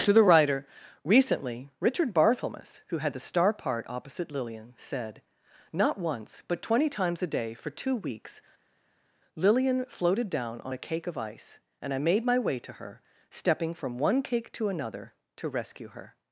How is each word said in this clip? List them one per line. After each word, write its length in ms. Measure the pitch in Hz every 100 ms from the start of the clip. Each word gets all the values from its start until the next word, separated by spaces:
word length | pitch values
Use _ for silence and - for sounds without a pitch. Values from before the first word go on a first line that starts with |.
To 80 | -
the 100 | 208
writer, 420 | 196 165 147 139 - - - -
recently, 640 | 151 233 262 - 131 117 139 _
Richard 320 | 185 - 277
Barthelmess, 720 | 170 170 247 127 - - - _
who 100 | 156
had 160 | 147
the 60 | 127
star 340 | - 175 185
part 320 | 214 147 117 -
opposite 440 | 123 135 - 170
Lillian, 420 | 143 120 110 113
said: 460 | 123 - 135 110 113 _ _ _ - _
"Not 280 | 160 254 254
once, 420 | 170 120 107 - -
but 160 | 170
twenty 260 | - 226 302
times 320 | - 180 175
a 60 | 165
day, 260 | 147 113
for 160 | 117 151
two 260 | - 262
weeks, 460 | 254 165 113 - - _ _ _ _ _ _ _ _ _ -
Lillian 480 | 185 240 262 254
floated 440 | 247 - 175 196 214
down 320 | 151 120 117
on 120 | -
a 140 | 131
cake 240 | - 165 170
of 80 | 156
ice, 420 | 110 113 - - _ _
and 120 | 135
I 60 | 135
made 260 | 151 202
my 140 | 240 254
way 220 | 208 127
to 140 | -
her, 260 | 113 110 107 _ _ _
stepping 460 | - - 156 165
from 240 | 170 131 123
one 240 | 151 262
cake 300 | 269 240 226
to 160 | - 214
another, 460 | 180 127 104 107 _ _ -
to 100 | 156
rescue 400 | 123 110 - 110
her. 260 | 117 104 _ _